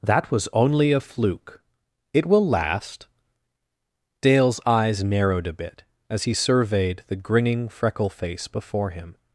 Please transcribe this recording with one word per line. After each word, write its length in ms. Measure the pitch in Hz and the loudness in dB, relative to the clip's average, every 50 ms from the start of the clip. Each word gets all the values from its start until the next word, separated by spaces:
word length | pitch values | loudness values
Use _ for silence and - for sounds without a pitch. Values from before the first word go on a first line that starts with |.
| - | 0
"That 280 | 107 104 - - - | 2 0 0 0 -2
was 180 | 120 110 - - - | -4 -4 -4 -2 0
only 380 | 110 120 139 147 151 147 147 | 2 2 2 4 2 2 2
a 80 | 143 135 | 2 0
fluke; 640 | - - - - 113 98 87 - _ - - - _ _ _ _ _ _ _ _ _ _ | -2 -6 -4 -2 0 0 0 -2 _ -20 -20 -20 _ _ _ _ _ _ _ _ _ _
it 140 | - 147 160 | -2 0 2
will 200 | 170 202 214 208 | 4 2 2 2
last." 600 | 170 117 87 80 76 82 104 - - - - - _ _ _ _ _ _ _ _ _ _ _ _ _ _ _ _ _ _ _ _ _ _ _ | 2 0 0 0 -2 -4 -6 -6 -12 -18 -20 -20 _ _ _ _ _ _ _ _ _ _ _ _ _ _ _ _ _ _ _ _ _ _ _
Dale's 380 | - 135 135 135 131 127 113 - _ | 4 4 6 6 4 2 0 0 _
eyes 380 | 120 113 113 110 113 107 98 98 | 2 2 2 2 0 0 -2 -2
narrowed 440 | 98 101 101 101 98 92 90 85 | 0 2 2 2 2 2 0 -2
a 60 | 85 80 | -6 -8
bit 300 | - 85 85 _ - _ _ _ _ _ _ | -8 -10 -12 _ -20 _ _ _ _ _ _
as 140 | 110 104 - | -6 -4 -4
he 100 | 120 110 | -2 -4
surveyed 720 | - - - 131 127 120 104 104 98 92 92 92 - - | -2 0 0 2 2 2 2 0 0 0 0 -2 -6 -8
the 80 | _ 98 | _ -10
grinning, 520 | 95 95 - 110 117 120 120 120 120 120 | -10 -4 0 0 2 2 2 -2 -2 -6
freckle 420 | 110 - - - 110 - - 107 98 | -8 -8 -4 -4 -4 -2 -2 -4 -4
face 380 | - - 92 85 87 92 - | -4 -6 -8 -8 -8 -10 -12
before 440 | - - 110 - - - 104 101 95 | -10 -10 -10 -10 -6 -6 -6 -6 -6
him. 240 | 87 87 87 87 - _ _ _ | -8 -12 -14 -16 -20 _ _ _